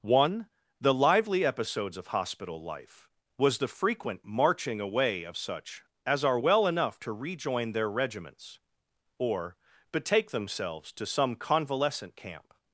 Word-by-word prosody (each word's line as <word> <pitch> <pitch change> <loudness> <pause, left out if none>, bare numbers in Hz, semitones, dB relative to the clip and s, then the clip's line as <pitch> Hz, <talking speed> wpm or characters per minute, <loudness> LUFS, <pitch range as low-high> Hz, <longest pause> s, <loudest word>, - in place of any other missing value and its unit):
One 145 - +4 0.3
the 135 - +6
lively 185 +8 +5
episodes 105 -6 -2
of 95 - -11
hospital 80 - -4
life, 80 - -12 0.3
was 135 -3 +4
the - - 0
frequent 120 - -2
marching 110 0 +1
away 100 -2 +1
of 85 -1 -9
such - - -7 0.2
as 140 +2 +2
are 130 -4 +4
well 205 - +5
enough 170 -1 0
to 115 - -7
rejoin 125 - -4
their 110 -1 0
regiments, 100 - -5 0.6
or - - -3 0.3
betake 210 +7 +2
themselves 95 - -5
to - - -8
some 135 -5 +1
convalescent 145 - -1
camp. - - -14
130 Hz, 135 wpm, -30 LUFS, 105-150 Hz, 0.6 s, the